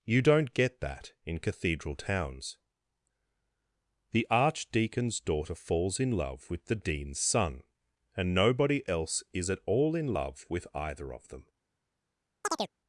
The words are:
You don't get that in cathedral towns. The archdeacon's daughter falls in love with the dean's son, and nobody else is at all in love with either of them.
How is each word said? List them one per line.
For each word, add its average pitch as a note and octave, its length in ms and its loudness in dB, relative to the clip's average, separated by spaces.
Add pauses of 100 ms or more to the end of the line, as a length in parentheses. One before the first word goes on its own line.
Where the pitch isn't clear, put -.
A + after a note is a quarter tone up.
You A#2+ 200 4
don't D3+ 320 6
get B2+ 260 0
that C2+ 320 -10 (120)
in E2 120 -4
cathedral D#2 580 -2
towns. D2 600 -6 (1500)
The A#2 200 2
archdeacon's A#2+ 880 0
daughter D2+ 360 -2
falls F2+ 440 0
in C3 120 0
love C#2 380 -4
with F2 160 -6
the A#2+ 100 0
dean's C#2+ 440 -6
son, D#2 420 0 (560)
and F2+ 160 0
nobody B2+ 560 4
else E2 420 -2
is F2+ 180 -4
at F#2+ 160 -2
all C#3+ 300 2
in D3+ 180 -2
love C#2 380 -4
with E2+ 240 -2
either C#2+ 400 -6
of - 140 -16
them. C2 220 -18 (1400)